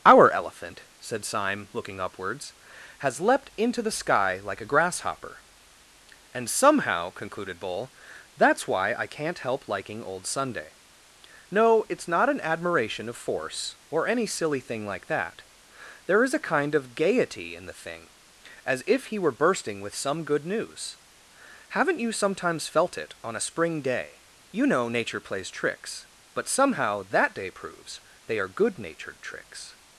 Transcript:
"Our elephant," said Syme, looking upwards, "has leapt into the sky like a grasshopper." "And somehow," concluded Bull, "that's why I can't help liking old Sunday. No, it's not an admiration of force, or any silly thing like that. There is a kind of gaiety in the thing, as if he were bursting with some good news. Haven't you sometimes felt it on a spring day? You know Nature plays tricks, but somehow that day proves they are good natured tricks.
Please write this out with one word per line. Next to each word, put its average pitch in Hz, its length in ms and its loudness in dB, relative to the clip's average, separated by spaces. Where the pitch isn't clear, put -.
"Our 196 280 12
elephant," 87 540 -6
said 110 240 -8
Syme, 101 500 -4
looking 101 260 -8
upwards, 92 560 -8
"has 143 220 -2
leapt 247 340 2
into 233 280 -2
the 214 80 -2
sky 98 460 2
like 98 220 -8
a 107 60 -10
grasshopper." 143 760 0
"And 123 160 -6
somehow," 117 640 4
concluded 95 480 -10
Bull, 95 340 -6
"that's - 320 4
why 110 280 2
I 110 100 -4
can't 156 320 -6
help 131 300 -4
liking 107 360 -4
old 95 220 -10
Sunday. 117 520 -6
No, 220 360 6
it's - 200 -6
not 190 240 4
an 269 100 -2
admiration 160 680 0
of 120 80 -10
force, - 600 -6
or 143 160 0
any 226 180 2
silly 151 340 0
thing 110 280 -6
like 95 180 -8
that. 107 380 -4
There 208 160 6
is 262 100 2
a 302 140 -2
kind 147 260 2
of 127 220 0
gaiety 147 600 0
in 90 120 -14
the 82 120 -14
thing, 82 300 -14
as 127 220 -2
if 262 200 2
he 214 120 -6
were 143 260 2
bursting 117 360 0
with 101 120 -10
some 151 320 -4
good 147 220 -2
news. - 500 -8
Haven't 302 300 2
you 233 120 -2
sometimes 180 560 0
felt - 320 2
it - 240 -12
on 113 140 -8
a 104 100 -4
spring 165 360 -2
day? 113 400 -4
You 233 160 0
know 135 220 2
Nature 117 320 -2
plays 98 300 -6
tricks, - 580 -6
but 123 140 -4
somehow 139 560 2
that 151 320 0
day 95 160 -6
proves - 480 -14
they 113 120 0
are 95 80 0
good 190 320 -2
natured 80 420 -14
tricks. - 540 -16